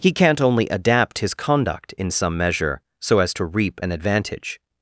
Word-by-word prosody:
He 185 - +5
can't 160 -4 +4
only 120 -4 +3
adapt 115 +4 +2
his 105 - -2
conduct 145 -3 -1
in 95 -1 -5
some 85 -1 0
measure 90 +1 -1 0.2
so - - +3
as 90 -1 +1
to 95 - -3
reap 95 +2 -2
an 90 - -3
advantage. 100 +5 -3
105 Hz, 185 wpm, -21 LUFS, 90-125 Hz, 0.2 s, He